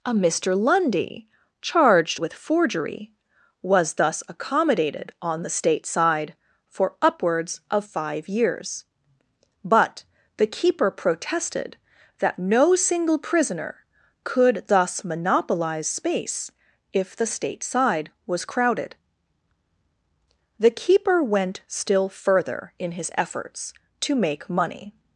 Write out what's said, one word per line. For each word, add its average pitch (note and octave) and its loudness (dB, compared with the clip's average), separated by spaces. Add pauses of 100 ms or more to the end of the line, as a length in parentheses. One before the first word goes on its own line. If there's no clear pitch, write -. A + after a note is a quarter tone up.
A B3 -4
Mister F#3+ 2
Lundy, A#3 0 (340)
charged G#3+ 4
with D#3+ -6
forgery, A3+ -2 (500)
was F3+ 2
thus D#3+ 0
accommodated A#3 -2 (100)
on E3 -4
the D#3+ -8
state D#3+ 0
side D#3+ 0 (340)
for - -2
upwards E3+ 0 (100)
of G#3 0
five D#3 -6
years. - -2 (800)
But G3 2 (320)
the G#3+ 2
keeper B3 0
protested - -4 (420)
that - -2
no A#3+ 4
single E4+ 0
prisoner C#4+ -2 (460)
could B3+ 2
thus F#3 2
monopolize E3+ -2
space - -6 (420)
if F#3+ -2
the A3+ 0
state - -6
side G3+ 0 (160)
was F3 -4
crowded. A#3+ -2 (1600)
The A3+ 6
keeper F4+ 4
went G3 0
still F#3+ 0
further F#3 0
in F3 -6
his E3+ -8
efforts - -6 (280)
to C#4+ -2
make E3 -2
money. F3+ -4 (220)